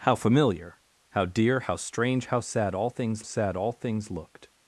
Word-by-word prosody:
How 125 - +5
familiar, 120 - +3 0.3
how 100 -2 +1
dear, 115 +8 +3
how 125 - -3
strange, 125 +1 -1
how 125 - +4
sad 110 -4 -1
all 110 +6 0
things 115 -3 -4
sad 110 -4 -2
all 110 +6 -1
things 110 -4 -5
looked! 85 -4 -12
115 Hz, 180 wpm, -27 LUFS, 100-125 Hz, 0.3 s, How